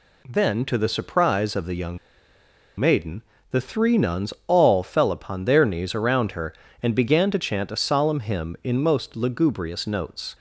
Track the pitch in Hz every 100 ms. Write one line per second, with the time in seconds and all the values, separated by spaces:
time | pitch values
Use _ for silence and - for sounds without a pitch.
0 | _ _ - 156 175 104 131 117 110 -
1 | - - 170 101 104 101 87 90 85 87
2 | _ _ _ _ _ _ _ - 143 127
3 | 82 90 _ _ _ 131 - 220 226 233
4 | 104 85 101 - - 180 143 95 90 -
5 | 123 85 - 95 95 147 127 85 90 113
6 | 117 131 107 87 80 - - - 120 110
7 | 120 151 202 190 - 101 98 110 - 143
8 | 151 147 104 95 80 85 127 123 156 143
9 | - 113 127 120 165 107 82 85 - 101
10 | 82 - - -